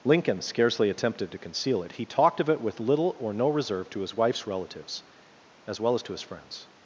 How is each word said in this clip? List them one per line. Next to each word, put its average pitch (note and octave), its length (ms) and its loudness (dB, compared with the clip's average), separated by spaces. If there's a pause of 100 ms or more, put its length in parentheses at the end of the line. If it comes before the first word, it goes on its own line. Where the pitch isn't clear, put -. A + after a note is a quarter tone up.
Lincoln C3+ 380 4
scarcely A#2 480 2
attempted G2+ 420 -2
to - 60 -12
conceal F#2+ 460 -2
it. E2+ 100 -10
He A#2 120 -6
talked D3+ 340 4
of D3+ 100 2
it D#3 100 2
with A2 200 -4
little D3 400 2
or A2 140 -2
no A#2+ 160 2
reserve A2+ 420 -2
to G#2+ 80 -6
his F#2 160 -4
wife's A2+ 320 2
relatives, F#2 560 -8 (640)
as G#2 120 -6
well A#2 140 2
as A#2 100 2
to - 80 -10
his F2+ 120 -8
friends. - 440 -14 (180)